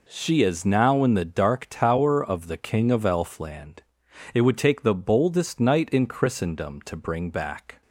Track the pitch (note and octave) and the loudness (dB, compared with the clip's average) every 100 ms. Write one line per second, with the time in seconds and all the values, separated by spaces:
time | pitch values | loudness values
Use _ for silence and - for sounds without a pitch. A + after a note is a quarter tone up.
0 | _ - - D#3+ G2 E2+ G2 G2+ B2 C#3 | _ -8 0 2 2 2 0 4 4 4
1 | C3 G2+ E2+ G2 G2+ B2+ - - A#2 B2 | 4 2 0 0 0 0 -8 0 2 2
2 | D3 C#3+ - F2+ E2 D#2+ - A2 A#2 A#2+ | 2 0 -2 -6 -6 -12 -4 0 2 2
3 | G#2 F2 F2 - D#2+ D2+ D2 - _ _ | 2 0 -2 -8 -12 -12 -16 -20 _ _
4 | _ - - A#2+ B2 B2 D3 D3 A2 F#2+ | _ -20 -4 2 2 4 0 2 0 0
5 | G2 A2 F3 F3 E3 - A#2+ D#3 D#3+ C3 | 2 2 2 0 -4 0 2 2 2 0
6 | B2 - B2+ - F2 D#2+ D2+ C#2+ - D#2+ | -2 0 -2 -2 -6 -6 -8 -12 -12 -10
7 | D#2+ E2 F2 E2+ D2+ D2 - - _ | -6 -6 -6 -6 -6 -10 -16 -20 _